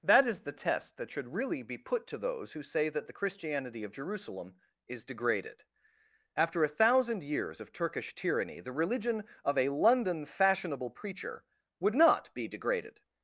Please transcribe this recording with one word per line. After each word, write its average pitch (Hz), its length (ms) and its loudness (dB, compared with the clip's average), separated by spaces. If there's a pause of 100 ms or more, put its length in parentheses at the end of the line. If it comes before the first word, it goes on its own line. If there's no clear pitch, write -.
That 220 220 8
is 220 160 -2
the 143 100 -6
test - 460 -2
that 117 140 -8
should 127 220 -6
really 196 280 -2
be 120 160 -10
put - 300 -4
to 139 100 -6
those 92 360 -4
who 151 100 -8
say 156 260 0
that 147 160 -2
the - 80 -14
Christianity 139 720 -4
of 101 80 -6
Jerusalem 117 640 -6 (320)
is 120 180 -8
degraded. 113 580 -4 (720)
After 165 280 2
a 147 60 2
thousand 226 540 2
years 113 380 -2
of 104 120 -10
Turkish - 420 -4
tyranny, 101 460 -2
the 123 120 -8
religion 208 520 0 (200)
of 139 140 2
a 131 100 4
London 175 560 4
fashionable 156 680 0
preacher - 540 -8 (360)
would 196 140 4
not 262 400 4
be 117 140 -2
degraded. 95 520 -2 (240)